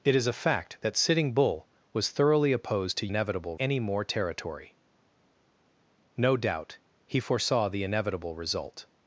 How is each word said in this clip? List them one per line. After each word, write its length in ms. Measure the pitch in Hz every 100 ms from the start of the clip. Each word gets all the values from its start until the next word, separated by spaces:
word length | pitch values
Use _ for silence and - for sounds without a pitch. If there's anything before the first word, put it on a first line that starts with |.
It 120 | -
is 100 | 131
a 80 | 120
fact 460 | - - 110 - -
that 160 | 110 -
Sitting 360 | - 165 147
Bull 320 | 120 127 80 - _ _
was 160 | 113 -
thoroughly 420 | - 143 151 147
opposed 460 | 123 - 104 92 -
to 100 | 101
inevitable 500 | 104 104 95 85 82
any 220 | 135 135
more 240 | 107 101
territory. 720 | 104 113 90 80 85 73 - _ _ _ _ _ _ _ _ _ _ _ _ _ _ -
No 200 | 127 127
doubt 420 | 107 80 78 - _ _ _
he 140 | 135
foresaw 480 | - 120 - 123 101
the 160 | 98
inevitable 500 | 95 107 104 92 90
result. 520 | 82 85 92 69 - - _